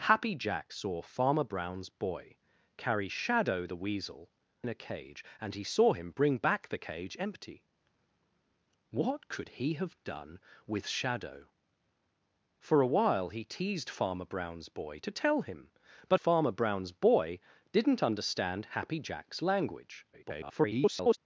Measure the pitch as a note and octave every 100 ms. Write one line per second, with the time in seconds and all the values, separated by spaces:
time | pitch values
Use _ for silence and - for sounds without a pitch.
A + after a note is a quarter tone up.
0 | - A3 A#3 D3 G#2 E2+ - - G2+ E2+
1 | - - B2+ D#3 B2+ F#2+ F2 F#2 F#2 _
2 | G2 D#2+ - - _ _ _ - C3 G#2+
3 | G2 - - A#3+ D#3 F#2 F2+ F2 G2+ G2+
4 | - C#2 E2+ _ _ _ B2 A2 - F2
5 | C2+ D2 - - G#2 G2 G2 - A3+ G#2
6 | E2+ G#2+ D3 B2+ D#3 G3+ - G2 - D#2+
7 | F#2 - G#3 F3+ - D2 _ _ _ _
8 | _ _ _ _ _ _ _ _ _ A2+
9 | F#3+ D4 - - - - C3 D3+ F3+ _
10 | - D2+ D2 F2 - - - G#2 - -
11 | C3 A#2+ D#2+ C#2 C#2 _ _ _ _ _
12 | _ _ _ _ _ _ - D3+ B2+ D#3+
13 | A3 G#2+ F2+ A2 G#2+ - F#3+ F#3+ - -
14 | G2+ F2+ F2+ F#2+ E2+ E2+ D#2 - D2+ D2+
15 | - - D4+ D4+ E3+ E2 C2 _ _ -
16 | - F#3 - E3+ C#3+ G2 A2 G2 F#2 F2+
17 | G#3 G#3+ E2 F2+ _ - _ - A#3 B3+
18 | B2 G#2 - - F#2 F#2 G#2+ A2 - D#3+
19 | A#2 D#2+ - - E3+ G3 C3+ C#2+ A#1+ -
20 | _ - - D2+ C#2+ - A2+ A2+ G3+ -
21 | G#3 A3+